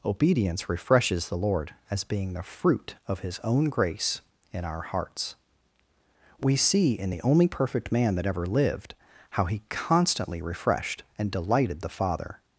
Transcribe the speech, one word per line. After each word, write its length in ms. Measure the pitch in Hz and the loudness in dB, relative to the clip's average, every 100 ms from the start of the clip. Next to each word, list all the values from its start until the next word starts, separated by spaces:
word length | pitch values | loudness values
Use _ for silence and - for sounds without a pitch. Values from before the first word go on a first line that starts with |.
Obedience 640 | - 98 165 156 95 85 - | -2 2 2 4 0 -2 -4
refreshes 600 | 85 - 127 - 90 - | -6 4 4 4 -2 -2
the 80 | 87 | -2
Lord, 380 | 104 92 73 - _ | 0 0 -2 -14 _
as 120 | 98 | -6
being 300 | - 104 95 | -4 -6 -4
the 80 | 90 | -6
fruit 540 | - - 180 120 - - - | -10 0 2 2 -2 -14 -6
of 120 | 95 | -4
his 200 | 92 - | -4 -6
own 220 | 110 127 | 0 0
grace 560 | 151 123 90 101 - - _ _ _ | 2 0 0 0 -6 -6 _ _ _
in 140 | 92 | -6
our 160 | 85 80 | -4 -6
hearts. 540 | - 92 85 - - - _ _ _ _ _ _ _ _ _ - | -4 -6 -6 -8 -10 -12 _ _ _ _ _ _ _ _ _ -2
We 160 | 135 | 0
see 420 | 135 - 202 165 113 | 2 2 4 4 2
in 140 | 95 | -2
the 100 | 85 | 0
only 260 | 123 156 175 | 4 6 4
perfect 440 | - 131 123 - | 2 -2 -2 0
man 240 | 117 120 90 | 2 2 2
that 100 | 92 | 0
ever 200 | 87 87 | -2 0
lived 480 | 120 131 95 - - _ - - | 2 0 -2 -10 -20 _ -20 -6
how 120 | - | -2
he 180 | 90 107 _ | -2 -2 _
constantly 720 | - - 165 170 - 98 85 | -8 2 2 2 0 -4 -4
refreshed 640 | 85 85 - 92 - - - - | -6 -2 0 0 -2 -10 -14 -4
and 120 | 104 | -2
delighted 520 | 92 87 120 117 80 | -2 2 2 2 -2
the 80 | 73 | -8
Father. 500 | - 95 82 - - _ | -2 -2 -2 -6 -14 _